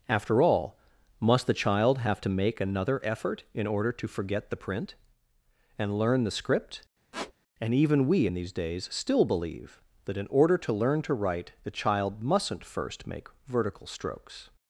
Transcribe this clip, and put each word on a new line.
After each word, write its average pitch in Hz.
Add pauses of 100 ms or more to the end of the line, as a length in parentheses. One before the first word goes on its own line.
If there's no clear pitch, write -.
After 110
all, 127 (420)
must 120
the 120
child 113
have 110
to -
make 98
another 98
effort - (100)
in 107
order 107
to -
forget 101
the -
print, 104 (800)
and 101
learn 120
the 101
script? - (800)
And 113
even 143
we 156
in 90
these 90
days 85
still 254
believe 85 (220)
that 101
in 101
order 165
to -
learn 127
to 147
write 92 (120)
the 101
child 104
mustn't 127
first -
make 80 (180)
vertical 117
strokes. - (200)